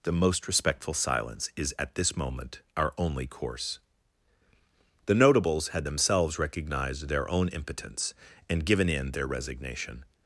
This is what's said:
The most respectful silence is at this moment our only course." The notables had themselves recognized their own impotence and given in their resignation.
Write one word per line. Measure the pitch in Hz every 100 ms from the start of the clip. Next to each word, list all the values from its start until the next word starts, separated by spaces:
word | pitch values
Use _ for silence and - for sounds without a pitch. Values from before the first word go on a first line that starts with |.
The | -
most | 85 92 90 -
respectful | 95 - 73 -
silence | 76 - 64 57 53 -
is | - 71 -
at | 73
this | - 90 -
moment | 67 64 64 - _
our | - 78 -
only | 85 67 65
course." | - 60 60 - - _ _ _ _ _ _ _ _ _ _ _ _
The | -
notables | 104 135 131 82 78 -
had | 82
themselves | 73 73 - 95 80 71
recognized | 76 - 76 71 67 65 73
their | 73 -
own | 90 92
impotence | 78 71 - - - - - - - -
and | 82
given | 78 101 90
in | 73 67
their | 67
resignation. | 67 65 62 65 65 60 - 58 - _